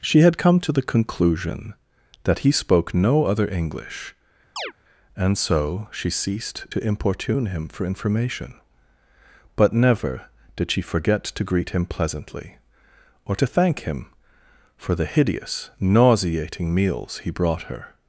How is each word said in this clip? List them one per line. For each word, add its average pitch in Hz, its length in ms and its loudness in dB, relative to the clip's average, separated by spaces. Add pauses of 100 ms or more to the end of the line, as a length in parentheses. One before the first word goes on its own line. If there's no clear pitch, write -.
She - 200 4
had 170 180 6
come 180 220 6
to - 100 -2
the 147 100 2
conclusion 90 920 0 (480)
that 87 160 2
he 139 120 4
spoke - 440 2
no 123 300 4
other 101 220 0
English, - 680 -6 (1000)
and 95 240 2
so 82 540 -2
she - 180 -4
ceased - 600 -8
to - 120 -4
importune 107 640 -2
him 82 200 -6
for - 180 -6
information; 107 680 -4 (1040)
but 104 160 4
never 113 560 0 (260)
did - 160 -2
she - 80 0
forget 95 440 0
to - 200 -6
greet 90 280 -2
him 87 120 0
pleasantly - 720 -6 (720)
or 98 100 -2
to 131 100 2
thank 175 340 0
him - 340 -8 (640)
for - 160 -2
the 87 100 0
hideous, - 760 -2
nauseating 92 960 2
meals 87 440 -2
he - 120 -6
brought 82 340 -2
her. - 320 -12 (140)